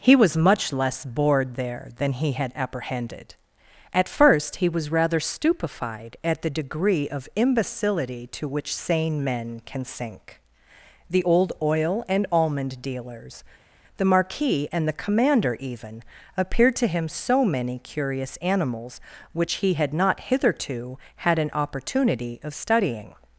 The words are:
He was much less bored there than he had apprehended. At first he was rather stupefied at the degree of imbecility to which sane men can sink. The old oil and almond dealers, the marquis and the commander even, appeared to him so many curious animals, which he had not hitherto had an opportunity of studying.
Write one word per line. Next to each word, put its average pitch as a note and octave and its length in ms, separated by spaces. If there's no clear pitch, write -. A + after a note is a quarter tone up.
He C4 140
was A3+ 200
much E3 380
less C3 320
bored C3+ 500
there B2 420
than C#3 160
he C#3+ 180
had B2+ 240
apprehended. B2 800
At F#3 140
first A3 500
he F3 120
was D#3 240
rather E3 260
stupefied A#2+ 1040
at E3 180
the E3 100
degree D#3 580
of C#3 260
imbecility G3+ 920
to - 200
which C#3+ 280
sane D#3+ 500
men A#2 400
can C3 180
sink. - 560
The F3+ 140
old F3+ 300
oil D#3+ 440
and G3+ 240
almond C#3+ 480
dealers, B2 640
the G3 60
marquis F#3 680
and D#3+ 160
the D3+ 40
commander G#3 680
even, A2+ 440
appeared A#3 380
to A#3+ 100
him E3 200
so B3+ 380
many B2+ 320
curious C3+ 600
animals, C3+ 640
which E3 220
he F#3+ 200
had C#3+ 180
not F3+ 260
hitherto B2+ 760
had E3+ 200
an D3+ 160
opportunity C#3 880
of D3 120
studying. C3 580